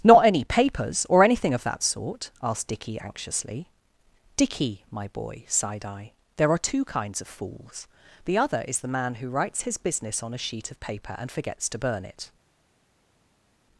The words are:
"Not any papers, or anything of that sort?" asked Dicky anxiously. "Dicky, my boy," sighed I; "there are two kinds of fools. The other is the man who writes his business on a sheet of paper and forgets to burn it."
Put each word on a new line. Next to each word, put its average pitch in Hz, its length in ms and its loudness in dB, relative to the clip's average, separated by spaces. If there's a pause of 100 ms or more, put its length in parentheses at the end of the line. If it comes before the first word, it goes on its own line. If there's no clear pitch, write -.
"Not 226 220 12
any 185 180 4
papers, - 680 0
or 180 140 8
anything 214 300 4
of 120 100 -2
that - 200 -4
sort?" 139 480 -6 (100)
asked 113 260 -4
Dicky 110 320 -8
anxiously. - 680 -8 (680)
"Dicky, 135 540 0
my 104 200 -10
boy," 110 380 -12
sighed 104 380 -4
I; 101 280 -12 (240)
"there 151 140 4
are 170 60 4
two 269 280 -2
kinds 104 360 -6
of 92 60 -14
fools. - 580 -12 (400)
The 180 120 0
other 220 300 0
is 131 120 -4
the - 80 -6
man 127 280 -2
who 123 140 -8
writes 143 320 -2
his 240 160 -6
business - 460 -4
on 117 100 -8
a 127 60 -8
sheet - 320 -8
of 123 80 -18
paper 104 400 -10
and 127 120 -8
forgets - 380 -6
to - 80 -8
burn 110 260 -4
it." - 280 -16 (1500)